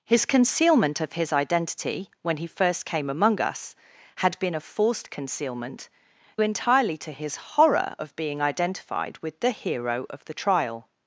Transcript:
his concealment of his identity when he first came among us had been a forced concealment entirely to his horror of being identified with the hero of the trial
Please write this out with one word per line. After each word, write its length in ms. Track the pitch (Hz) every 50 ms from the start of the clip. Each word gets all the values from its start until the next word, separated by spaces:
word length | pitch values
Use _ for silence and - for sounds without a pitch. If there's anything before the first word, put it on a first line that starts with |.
| _
his 220 | - 226 233 -
concealment 720 | - - 262 247 - - - 330 339 320 254 175 156 151 -
of 140 | 160 - -
his 180 | 175 165 151
identity 760 | 160 143 143 - 175 170 170 156 - - - 131 104 170 190 _ _ _
when 160 | - 170 160
he 100 | 143 170
first 380 | 165 _ - 190 180 175 - -
came 240 | - - 156 143 139
among 300 | 139 156 196 226 214 147
us 360 | 107 - - - - - - _ _ - _ - - - _
had 200 | - - 185 165 _
been 160 | 190 180 170
a 40 |
forced 520 | 156 - - - - 208 226 233 - - -
concealment 760 | - - 139 131 - - 147 131 123 123 120 131 - - - _ _ _ _ _ _ _ _ _ _ -
entirely 560 | 214 214 214 - - 240 254 269 254 190 156 156
to 120 | - 160
his 420 | 147 - 151 151 - - - - -
horror 380 | - 311 311 190 110 - - -
of 180 | - - 147 _
being 260 | - 160 147 147 147
identified 760 | 147 147 139 - 175 180 190 - - - - 160 160 - 160 -
with 200 | - 160 - _
the 120 | - 247
hero 540 | 226 - - 190 147 123 120 120 120 123 131 -
of 160 | - - _
the 80 | - -
trial 560 | - - 202 190 170 139 117 117 117 120 _ _ _ _